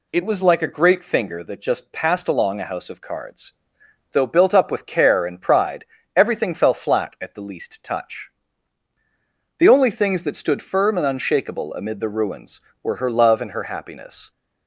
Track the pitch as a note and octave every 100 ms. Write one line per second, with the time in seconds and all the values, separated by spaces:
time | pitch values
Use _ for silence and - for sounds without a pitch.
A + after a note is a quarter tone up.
0 | _ E3+ F#3+ G3 F#3 E3+ D3+ - F3 F#3
1 | - C#3 G2 E2+ F2 G2 - A#2+ _ -
2 | D#3+ F3 - C3+ G2+ G#2 E2 F2+ - F2
3 | - D#2+ - - - _ _ _ _ _
4 | _ C#3 B2+ E3 F#3 G3+ - C3 - E3+
5 | C#3 G2 F2 F2+ - C#3+ E2 D2 - _
6 | _ - G#3 A3 G3 D#3+ C#3 A#2+ - A#2+
7 | E2 _ F#2 - G2+ F2+ - - - F#2
8 | - - - _ _ _ _ _ _ _
9 | _ _ _ _ _ _ F3 C4+ B3+ -
10 | G3+ F#3 D#3 - - C#3 - F#3+ G3+ G3+
11 | C#3+ C3 - D3 - F2 D2+ - G2+ G#2+
12 | A2 G#2+ G#2 C#2+ A#1+ - _ _ A2+ G2+
13 | B2+ A2+ A#2 A2 A2 G#2+ G2 F2+ D#2+ C#2+
14 | G#1 - - _ _ _